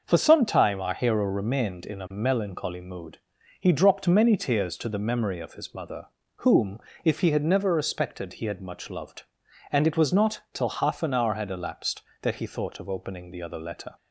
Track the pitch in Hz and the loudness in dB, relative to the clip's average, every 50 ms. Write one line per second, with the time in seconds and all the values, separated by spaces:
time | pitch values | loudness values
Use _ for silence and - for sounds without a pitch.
0 | _ - - 156 - - 320 311 247 - - 151 117 104 101 95 95 90 90 - | _ 2 2 4 8 6 6 6 6 2 4 4 4 4 2 -2 -4 -4 -2 0
1 | 123 120 110 107 104 98 98 101 101 110 135 139 120 98 92 90 - - 104 98 | 0 2 2 2 0 0 -2 -2 -2 -2 0 0 -2 -2 -4 -6 -8 -8 -8 -8
2 | 95 90 95 101 113 131 131 117 107 101 92 - - 92 90 90 90 92 92 90 | -8 -8 -6 -2 0 0 0 0 -2 -4 -6 -4 -6 -4 -6 -6 -8 -8 -8 -8
3 | 82 80 - _ _ _ _ _ _ _ _ _ - 185 160 135 180 202 190 - | -10 -10 -14 _ _ _ _ _ _ _ _ _ 2 2 4 6 6 4 4 4
4 | - 175 175 208 226 240 220 - - - 120 107 95 87 - - - 117 107 101 | 2 4 4 4 6 4 2 2 2 0 0 0 0 -2 -4 -6 -6 -4 -4 -2
5 | 104 110 120 120 113 101 92 87 82 - - - - - - 92 87 - 85 80 | -2 -2 -2 0 -2 -2 -2 -4 -8 -10 -10 -14 -14 -12 -10 -12 -10 -8 -10 -10
6 | - _ _ _ _ _ _ _ - 254 226 139 107 95 98 117 - - - - | -10 _ _ _ _ _ _ _ 4 4 4 4 4 0 -6 -12 -14 -20 -20 -2
7 | _ 165 147 - - 165 147 151 147 160 185 196 196 196 175 156 147 - - - | _ 0 0 2 2 2 2 2 2 2 2 2 2 2 0 0 0 -2 -2 -4
8 | 139 - - - 101 90 - - 110 107 101 92 95 90 90 - - - 95 85 | -4 -4 -4 -10 -10 -10 -6 -6 -4 -4 -4 -6 -8 -10 -10 -10 -10 -10 -8 -8
9 | 80 - _ - - _ _ _ _ _ _ - - - - 143 151 160 151 165 | -8 -10 _ -20 -20 _ _ _ _ _ _ -20 -8 0 2 2 2 4 4 4
10 | 160 135 170 196 214 214 - - _ _ _ - 127 113 - - 147 147 147 - | 2 4 4 4 4 2 0 -6 _ _ _ -2 -2 -2 0 0 0 -2 0 -2
11 | 170 143 131 123 120 110 104 110 104 95 95 90 87 85 80 _ - - - - | -4 -2 0 0 0 0 0 -2 -4 -4 -4 -4 -4 -6 -8 _ -8 -8 -8 -8
12 | _ _ _ _ - 123 107 - 117 101 - 120 104 90 - - 113 104 95 92 | _ _ _ _ -4 -4 -2 -2 -8 -6 -4 -4 -4 -4 -6 -8 -6 -6 -6 -6
13 | _ - 95 90 90 90 87 87 85 85 85 80 80 85 85 - - - - _ | _ -8 -10 -10 -12 -10 -10 -10 -8 -8 -8 -8 -8 -8 -10 -10 -12 -16 -16 _
14 | _ _ | _ _